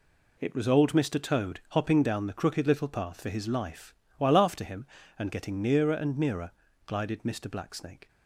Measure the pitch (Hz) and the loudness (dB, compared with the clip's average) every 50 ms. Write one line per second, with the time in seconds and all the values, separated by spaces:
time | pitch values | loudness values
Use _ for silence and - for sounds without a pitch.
0 | _ _ _ _ _ _ _ _ - - - 135 110 127 127 143 151 143 - 156 | _ _ _ _ _ _ _ _ -8 -4 -4 -2 2 4 6 6 6 6 4 2
1 | 143 - - 143 - - 151 123 104 92 87 - _ _ - 160 147 - 160 151 | 2 2 -2 -4 -2 0 -2 -2 -2 -4 -8 -12 _ _ -2 0 2 4 4 4
2 | 135 120 107 104 104 101 95 - - 160 - 160 139 147 143 - 147 143 - 113 | 4 2 0 -2 -4 -6 -4 0 0 0 2 2 2 2 2 2 0 -6 -4 -6
3 | 92 87 90 - - 104 92 110 101 110 123 127 107 82 73 - - - _ _ | -6 -6 -8 -8 -8 -6 -6 -4 -4 -2 -4 -4 -4 -6 -10 -14 -20 -20 _ _
4 | _ _ _ _ 143 135 147 185 202 180 - - 98 85 95 98 127 _ - - | _ _ _ _ 2 4 6 6 4 4 0 -6 -10 -8 -8 -12 -12 _ -20 -20
5 | - - _ - 110 98 - 92 - - 98 95 101 120 139 147 151 151 156 - | -20 -20 _ -8 -6 -6 -6 -6 -6 -6 -4 -2 0 2 2 4 2 2 0 0
6 | - 147 135 139 156 143 104 87 87 - _ _ _ _ _ _ _ - 107 101 | -2 -4 -2 0 -2 -2 -2 -4 -6 -10 _ _ _ _ _ _ _ -4 -4 -4
7 | 107 104 110 - - 120 110 - - 107 - 98 - - - - - 90 92 _ | -2 -4 -6 -4 -4 -6 -6 -6 -10 -8 -8 -8 -10 -10 -14 -14 -14 -14 -18 _
8 | - _ _ _ _ | -20 _ _ _ _